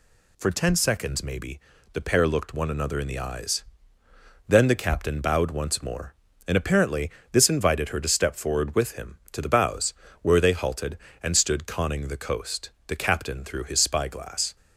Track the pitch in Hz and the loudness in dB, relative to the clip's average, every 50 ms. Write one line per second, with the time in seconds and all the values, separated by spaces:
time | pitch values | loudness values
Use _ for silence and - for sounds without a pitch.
0 | _ _ _ _ _ _ _ _ - 98 90 - - 175 180 - - - 113 - | _ _ _ _ _ _ _ _ 0 0 0 2 2 2 2 4 2 2 0 0
1 | - 71 69 - - 69 67 65 62 64 67 - _ - - - _ - - - | -2 -4 -4 -4 -4 -6 -8 -6 -8 -10 -12 -14 _ -20 -20 -20 _ -8 -8 -6
2 | - - - 90 82 80 76 76 - - - 78 78 78 76 73 71 69 69 71 | -2 2 4 4 6 6 4 0 -2 -4 -4 -4 -2 -2 -2 -2 -2 -2 -2 -4
3 | 69 67 65 65 65 65 62 62 - - - - - - - _ - _ _ _ | -4 -4 -6 -6 -6 -8 -8 -8 -6 -6 -6 -6 -6 -12 -20 _ -20 _ _ _
4 | _ _ - - - - - - _ - 101 110 123 127 123 - - - 78 76 | _ _ -20 -20 -20 -20 -20 -20 _ 6 6 6 8 6 2 2 2 -2 -2 0
5 | - 80 76 73 71 76 78 82 85 78 78 76 76 78 - - - 62 60 64 | -2 -4 -4 0 0 2 2 2 2 0 0 -4 -2 -2 -4 -4 -6 -8 -8 -8
6 | - - _ _ _ _ _ _ - - 85 - - - 190 196 175 - 73 73 | -10 -12 _ _ _ _ _ _ -4 0 0 0 2 4 2 2 4 2 0 -4
7 | 73 - - - - _ - 123 135 - 160 143 101 85 80 78 76 - - 73 | -4 -4 -8 -14 -16 _ 4 4 4 6 2 2 4 2 2 2 0 -4 -4 -4
8 | 64 - - - 90 76 - - - 78 76 73 76 73 73 110 120 - - - | -2 -2 0 2 2 0 0 -2 -4 -2 0 0 0 2 0 0 0 0 -6 -12
9 | 57 60 - _ _ - - - - - - 120 101 62 50 - - - - _ | -12 -14 -16 _ _ -12 -10 -8 -2 2 2 4 4 2 -2 -4 -6 -6 -6 _
10 | - - - _ - 82 85 87 85 92 90 85 - 67 - - - 73 80 - | -20 -20 -20 _ 2 4 6 6 6 4 2 2 -2 -4 -4 -4 -6 -8 -8 -10
11 | - - - _ - 82 85 - - - 76 69 73 - - - 85 78 73 71 | -16 -20 -18 _ -6 0 0 0 2 2 -2 -4 -4 -6 -4 -2 -2 0 -2 -4
12 | 71 69 71 69 - - 69 57 - - - - - - _ _ _ - - - | -4 -6 -8 -8 -4 -4 -4 -4 -4 -8 -10 -10 -10 -16 _ _ _ -8 -8 -4
13 | - - 90 80 - - 65 65 67 - - 65 64 - 67 - - - - 78 | 0 0 0 0 -2 -8 -8 -8 -10 -8 -8 -8 -6 -2 0 0 0 2 0 -2
14 | 71 69 - - - - - - - - - _ _ _ _ | -2 -4 -8 -12 -14 -10 -6 -6 -6 -6 -8 _ _ _ _